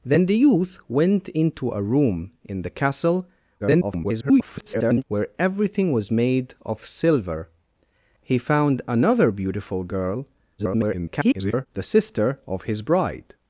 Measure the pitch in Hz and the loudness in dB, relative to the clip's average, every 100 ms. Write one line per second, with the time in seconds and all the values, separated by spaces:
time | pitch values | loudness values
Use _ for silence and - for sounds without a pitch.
0 | 123 156 185 220 285 175 185 - - 123 | 2 2 4 4 4 4 0 -8 -4 2
1 | 175 202 - 156 160 - 123 104 101 135 | 2 2 0 0 0 0 -4 -2 0 2
2 | 135 87 90 _ - 98 95 - 139 - | 2 0 -6 _ -10 -8 -8 -2 -2 0
3 | 165 180 180 _ _ _ 101 165 101 92 | 0 0 -4 _ _ _ 2 2 2 -4
4 | 90 107 123 269 - - - - 113 117 | -2 -2 2 2 2 -14 -6 -2 2 0
5 | - 101 107 - 185 196 208 202 190 120 | 0 -2 -4 -2 -2 0 -2 0 0 0
6 | 104 113 123 131 127 - - 110 - - | 0 0 2 0 -4 -12 -8 -8 -8 -2
7 | 165 147 90 80 78 _ _ _ _ _ | 2 2 0 -8 -10 _ _ _ _ _
8 | _ _ - 127 - 147 147 127 - 117 | _ _ -2 -2 2 2 2 0 0 2
9 | 165 240 143 98 95 98 - 92 90 95 | 2 4 2 0 -4 -6 -6 -6 -4 -4
10 | 92 113 139 _ _ - 208 113 107 90 | -4 -6 -10 _ _ -6 -2 0 0 -2
11 | 82 - 202 101 98 123 135 - - 214 | -4 -2 -2 0 -2 -4 -6 -8 0 0
12 | - - 107 135 - 92 - 107 110 180 | 0 -2 -2 -2 -8 -6 -4 -6 0 0
13 | 120 - - - | 0 -6 -16 -20